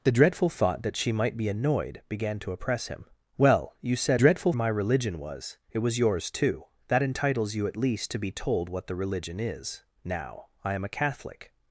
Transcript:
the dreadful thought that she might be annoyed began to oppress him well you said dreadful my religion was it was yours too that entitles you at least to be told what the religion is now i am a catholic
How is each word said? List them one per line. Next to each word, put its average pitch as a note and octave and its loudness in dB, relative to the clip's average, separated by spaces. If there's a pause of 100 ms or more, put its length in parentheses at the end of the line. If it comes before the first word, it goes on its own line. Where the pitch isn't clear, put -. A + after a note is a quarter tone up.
the C3 4
dreadful D#3 6
thought - 2
that G#2 -2
she - -2
might A2 0
be A2 -2
annoyed G#2 0
began G#2+ -4
to G2 -6
oppress A#2+ -4
him - -10 (320)
well A#2+ 6
you B2 0
said B2 2
dreadful D#3 4
my A#2 0
religion G#2+ 0
was C#2+ -10 (140)
it A2+ -2
was A#2 0
yours G#2+ 2
too - -2 (240)
that C3 2
entitles B2+ -2
you G#2 0
at G2 -6
least A#2 -2
to A2+ -4
be G2+ -4
told F2+ -2
what F2+ -6
the F#2 -4
religion F#2 -4
is E2 -8 (220)
now D2+ -8 (160)
i G2 -2
am G2 -4
a G2+ -8
catholic - -8 (200)